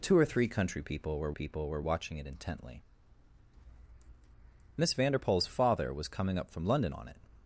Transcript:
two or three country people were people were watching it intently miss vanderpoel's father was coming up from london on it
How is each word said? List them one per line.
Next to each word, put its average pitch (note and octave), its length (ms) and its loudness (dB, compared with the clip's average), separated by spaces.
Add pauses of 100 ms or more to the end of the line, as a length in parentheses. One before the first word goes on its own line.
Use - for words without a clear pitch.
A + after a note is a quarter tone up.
two - 160 6
or D#3 80 8
three A#2+ 220 2
country F#2 340 0
people D2+ 380 -4
were D2+ 120 -2
people D2 380 -4
were D2+ 120 -2
watching D#2+ 380 -2
it C#2+ 80 -10
intently C#2 560 -10 (1900)
miss - 180 0
vanderpoel's C3 520 2
father E2 480 2
was D2+ 140 -6
coming F#2+ 300 -2
up - 120 -4
from E2 160 -6
london A2+ 260 2
on - 200 -10
it - 80 -20 (280)